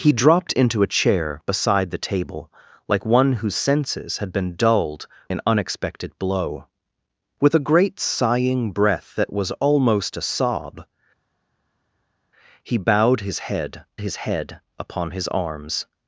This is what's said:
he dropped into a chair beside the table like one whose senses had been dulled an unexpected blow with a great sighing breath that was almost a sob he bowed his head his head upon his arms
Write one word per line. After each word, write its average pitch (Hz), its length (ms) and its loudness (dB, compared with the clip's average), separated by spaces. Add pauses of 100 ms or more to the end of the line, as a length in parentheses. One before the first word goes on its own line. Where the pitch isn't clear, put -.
he 151 100 6
dropped 143 420 4
into 117 280 2
a 98 60 4
chair 82 580 0
beside 98 460 0
the 90 140 -6
table 87 440 -4 (380)
like 101 180 0
one 127 280 4
whose 110 200 -2
senses 139 640 -2
had 95 160 -6
been 92 220 -2
dulled 90 500 2 (240)
an 92 180 -4
unexpected 92 720 -2
blow 90 480 -4 (720)
with 143 140 4
a 143 120 0
great 170 320 2
sighing 123 760 0
breath 101 420 0
that - 180 -2
was 98 200 -2
almost 131 680 0
a - 20 -6
sob 92 640 -4 (1800)
he - 140 -2
bowed 110 460 2
his 98 160 -6 (100)
head 78 380 -6 (140)
his 101 240 -6
head 85 360 -4 (160)
upon 85 400 -6
his 87 120 -6
arms 78 580 -6 (200)